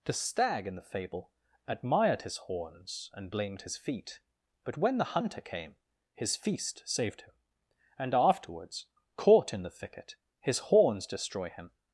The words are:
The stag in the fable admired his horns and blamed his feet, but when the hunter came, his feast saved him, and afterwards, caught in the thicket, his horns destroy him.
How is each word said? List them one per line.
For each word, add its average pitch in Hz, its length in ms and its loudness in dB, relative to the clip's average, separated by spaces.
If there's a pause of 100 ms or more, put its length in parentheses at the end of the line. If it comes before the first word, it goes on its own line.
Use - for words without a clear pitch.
The - 80 -2
stag 196 520 0
in 95 100 -6
the 90 60 -10
fable 92 500 -8 (360)
admired 151 560 2
his - 140 -8
horns 87 760 -10
and 95 180 -10
blamed 101 340 -4
his - 160 -10
feet, - 440 -8 (420)
but - 140 -8
when 233 220 2
the 185 60 2
hunter - 360 -4
came, 80 360 -10 (360)
his - 240 -4
feast - 500 -4
saved - 380 -4
him, - 80 -20 (680)
and 131 160 -4
afterwards, 127 760 0 (300)
caught - 360 8
in 98 100 -6
the 87 80 -6
thicket, - 460 -14 (240)
his - 180 0
horns 139 480 6
destroy 92 420 -6
him. 85 220 -14 (220)